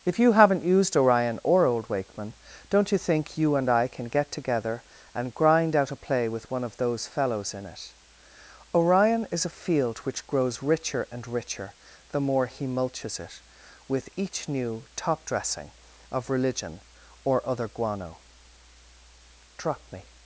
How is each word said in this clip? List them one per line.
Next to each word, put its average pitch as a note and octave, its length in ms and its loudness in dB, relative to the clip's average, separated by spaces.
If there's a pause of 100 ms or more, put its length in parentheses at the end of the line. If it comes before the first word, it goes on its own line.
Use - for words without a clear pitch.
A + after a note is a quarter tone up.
If F3+ 140 -2
you A#3+ 140 6
haven't G3+ 320 6
used F#3 340 4
Orion A#2+ 460 4
or F3 200 4
Old A#2 240 2
Wakeman, G#2 480 -6 (360)
don't G3+ 200 2
you G3 60 2
think D#3 400 -2
you D3+ 180 2
and C3 140 0
I A#2+ 180 4
can B2 180 -8
get C#3+ 260 -2
together A#2 520 -4 (300)
and B2 220 -6
grind D#3+ 400 4
out C#3 160 2
a C#3+ 40 -6
play B2 320 0
with A2+ 220 -6
one B2+ 140 -4
of A#2 140 -8
those A#2+ 280 -2
fellows A#2+ 480 -2
in G2 140 -10
it? - 260 -16 (800)
Orion G3 560 2
is E3+ 160 -4
a E3+ 100 -8
field C3+ 440 0
which - 260 -8
grows B2+ 380 -2
richer C#3 480 -2
and B2 160 -10
richer A#2 480 -8 (340)
the D3 120 -2
more C3+ 260 2
he - 180 -8
mulches B2+ 540 -4
it - 240 -14 (440)
with C3+ 280 -2
each - 340 -6
new A#2+ 360 -4 (100)
top - 280 -4
dressing - 460 -4 (420)
of B2+ 200 -4
religion B2 500 -2 (420)
or C3 240 0
other A#2+ 200 -4
guano. G2+ 500 -6 (1400)
Drop - 360 -6
me - 220 -16 (120)